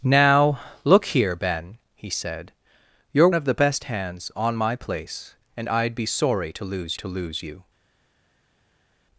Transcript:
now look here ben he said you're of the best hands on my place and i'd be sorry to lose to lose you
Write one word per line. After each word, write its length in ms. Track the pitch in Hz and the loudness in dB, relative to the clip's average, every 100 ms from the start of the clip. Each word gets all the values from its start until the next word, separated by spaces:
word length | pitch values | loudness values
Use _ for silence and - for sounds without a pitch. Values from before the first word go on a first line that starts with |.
now 560 | 127 139 143 143 147 139 - - | 4 6 6 6 4 0 -10 -6
look 220 | 139 202 | 6 6
here 300 | - 131 98 | 6 0 2
ben 420 | 87 92 82 85 113 _ | 0 -2 -2 -6 -18 _
he 160 | _ 104 | _ -8
said 440 | - 92 80 87 _ _ _ _ _ _ | -6 -6 -8 -10 _ _ _ _ _ _
you're 180 | 139 175 | 4 4
of 100 | 170 | 4
the 100 | 139 | 0
best 300 | 120 143 139 | 2 2 0
hands 480 | - 107 92 90 - | -6 -6 -6 -8 -10
on 220 | 98 113 113 | -4 -2 0
my 180 | 110 | -2
place 640 | 123 - 85 80 - - _ _ - | -2 -4 -6 -6 -14 -14 _ _ -10
and 120 | 113 | -2
i'd 260 | 113 117 | -2 -2
be 120 | 117 110 | -4 -4
sorry 460 | - 143 104 80 | 0 0 0 -4
to 120 | - | -6
lose 320 | 98 95 85 - | -6 -6 -6 -8
to 120 | 98 | -6
lose 340 | 92 85 78 | -6 -6 -8
you 240 | 80 82 _ _ _ _ _ _ _ _ _ _ _ _ _ _ _ | -10 -14 _ _ _ _ _ _ _ _ _ _ _ _ _ _ _